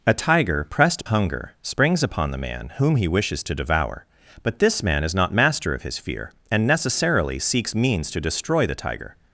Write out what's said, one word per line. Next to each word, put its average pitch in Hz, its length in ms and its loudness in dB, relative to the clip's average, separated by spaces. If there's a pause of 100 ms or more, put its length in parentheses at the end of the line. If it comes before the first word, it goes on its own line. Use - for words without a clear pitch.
A 113 80 4
tiger, 113 480 2
pressed - 420 2
hunger, 98 580 0
springs 151 420 2
upon 78 280 0
the 67 80 -4
man, 60 400 -6
whom 143 180 4
he 98 100 2
wishes 87 360 0
to 82 120 -4
devour; 73 520 -2 (360)
but - 160 -2
this 214 240 2
man 78 220 2
is 80 100 -2
not 92 180 2
master 117 420 0
of - 80 -8
his 65 160 -8
fear, 57 340 -8 (180)
and 110 160 2
necessarily 131 720 0
seeks - 360 -2
means 110 360 0
to 85 100 -4
destroy 131 440 0
the 69 100 -2
tiger. - 420 -8 (160)